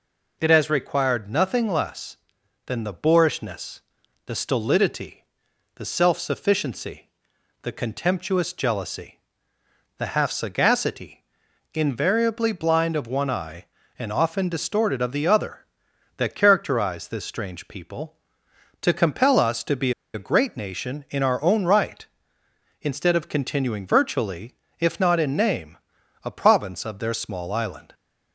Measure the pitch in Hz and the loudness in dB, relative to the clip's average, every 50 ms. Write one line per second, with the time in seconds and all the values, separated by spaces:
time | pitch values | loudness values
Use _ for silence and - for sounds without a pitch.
0 | _ _ _ _ _ _ _ _ 160 156 165 156 143 - 151 139 - - - 143 | _ _ _ _ _ _ _ _ 4 6 6 6 6 2 0 -2 -2 -2 -2 0
1 | 135 131 123 113 101 101 110 143 185 190 - 240 233 214 185 147 104 76 - - | 2 2 0 -2 -4 -4 0 0 0 2 0 -2 0 0 0 0 -2 -2 -6 -14
2 | - - - _ _ _ _ _ _ _ _ _ _ - 131 117 110 104 92 - | -14 -14 -16 _ _ _ _ _ _ _ _ _ _ -6 -4 -4 -4 -6 -8 -2
3 | - 156 165 165 165 151 - - 113 98 95 - - - - - _ _ _ _ | 2 4 6 6 6 4 2 -4 -8 -10 -10 -12 -14 -16 -16 -20 _ _ _ _
4 | _ _ _ _ _ - 117 - - - 143 117 107 117 151 196 208 - - - | _ _ _ _ _ -8 -6 -6 -2 -2 -2 -2 2 2 2 2 2 0 -2 -8
5 | 95 80 - _ _ _ _ _ _ _ _ _ _ _ _ - 110 - - - | -12 -12 -12 _ _ _ _ _ _ _ _ _ _ _ _ -12 -10 -8 0 2
6 | 175 180 160 - - - 139 - - - 202 - - 135 110 - - 98 78 - | 2 2 2 0 -4 -6 -6 -2 0 0 0 0 0 -6 -6 -6 -10 -10 -10 -12
7 | _ _ _ _ _ _ _ _ _ _ _ _ - 123 - - 123 113 107 - | _ _ _ _ _ _ _ _ _ _ _ _ -10 -10 -6 -4 -6 -6 -6 -2
8 | - 180 190 185 - - 190 180 175 - - - - 123 110 101 92 - - - | 0 0 0 0 -2 -2 0 0 0 -2 -4 -2 0 0 0 0 -4 -6 -10 -12
9 | 73 - _ _ _ _ _ _ _ _ _ _ _ _ _ _ _ _ _ _ | -12 -14 _ _ _ _ _ _ _ _ _ _ _ _ _ _ _ _ _ _
10 | 120 110 - 151 143 139 - - - 101 95 - 147 202 240 - - 143 - - | -8 -2 0 0 0 0 -2 -6 -6 -4 0 2 2 2 2 2 -2 -4 -4 -4
11 | 92 78 - _ _ _ _ _ _ _ _ _ _ _ _ 160 156 147 123 117 | -14 -16 -16 _ _ _ _ _ _ _ _ _ _ _ _ 0 0 0 0 0
12 | 143 175 208 233 233 233 220 - 226 226 208 170 165 165 160 160 165 165 160 151 | 0 2 2 2 0 0 0 -2 -2 -2 -2 -2 0 2 2 2 2 0 -2 -4
13 | 120 117 127 139 139 139 123 98 80 80 87 90 - _ _ _ _ _ _ - | -4 -2 -2 -2 0 0 -2 -2 -4 -6 -10 -14 -16 _ _ _ _ _ _ -8
14 | 123 104 104 120 160 160 - 202 185 180 165 156 - - - 208 226 202 143 117 | -6 -2 0 0 0 0 0 -2 -2 -2 -2 -4 -6 -2 0 0 0 0 0 0
15 | 127 120 127 147 147 165 208 208 127 - - - _ _ _ _ _ _ _ _ | -2 -2 -2 -2 2 2 2 2 0 -4 -10 -16 _ _ _ _ _ _ _ _
16 | _ _ _ - 127 107 - - 202 208 196 - - - 135 117 107 92 87 87 | _ _ _ -4 -4 -4 0 4 6 6 6 6 2 -2 0 0 0 -2 -2 -6
17 | - - - 107 - - - - 104 95 90 85 - _ - 92 87 _ 98 110 | -8 -8 -8 -8 -8 -8 -8 -6 -6 -6 -8 -12 -14 _ -12 -14 -12 _ -10 -10
18 | 160 156 _ _ _ _ _ _ _ _ _ _ _ _ _ _ - 180 165 - | -10 -10 _ _ _ _ _ _ _ _ _ _ _ _ _ _ 0 0 2 4
19 | 175 156 143 - 254 285 269 185 123 113 120 - - - 147 123 127 127 120 _ | 2 0 4 4 4 6 6 6 4 2 0 -4 -2 -4 -2 0 0 -2 -2 _
20 | _ _ - 104 98 - 139 208 277 254 - 127 104 95 92 - - 127 131 151 | _ _ -10 -10 -4 2 2 2 2 2 -4 -6 -6 -6 -6 -6 -6 -6 -8 -8
21 | 139 _ - 139 135 131 127 - 147 170 214 214 185 170 196 214 143 - - _ | -8 _ -2 0 0 2 0 2 2 2 2 2 2 4 4 2 2 0 -8 _
22 | - _ _ _ _ _ _ _ _ _ _ _ _ _ _ _ - 147 131 - | -20 _ _ _ _ _ _ _ _ _ _ _ _ _ _ _ -4 -4 -4 2
23 | - 175 170 170 - - - 143 131 - - 143 135 123 110 104 98 - 214 262 | 2 2 2 2 0 0 -2 -2 -2 0 -2 -2 0 0 -2 -4 -2 2 2 2
24 | 277 - - 135 113 98 92 85 101 120 _ _ _ _ _ _ 165 165 - - | 2 2 0 -2 -2 -2 -4 -8 -10 -14 _ _ _ _ _ _ -2 -2 0 2
25 | 190 175 175 165 156 135 135 170 226 226 156 95 80 76 85 _ _ _ _ _ | 2 2 4 2 2 0 2 0 2 0 0 -2 -6 -12 -20 _ _ _ _ _
26 | _ _ _ _ _ 120 - - - - - 156 104 92 92 - - 117 104 101 | _ _ _ _ _ -10 -10 4 6 6 6 6 2 -4 -8 -6 -8 -8 -6 -4
27 | 117 113 117 - - - 101 90 87 87 101 113 113 98 78 - - - - _ | -4 -2 -2 -4 -6 -6 -6 -6 -4 -2 -2 -2 -2 -4 -6 -10 -16 -20 -20 _
28 | _ _ _ _ _ _ | _ _ _ _ _ _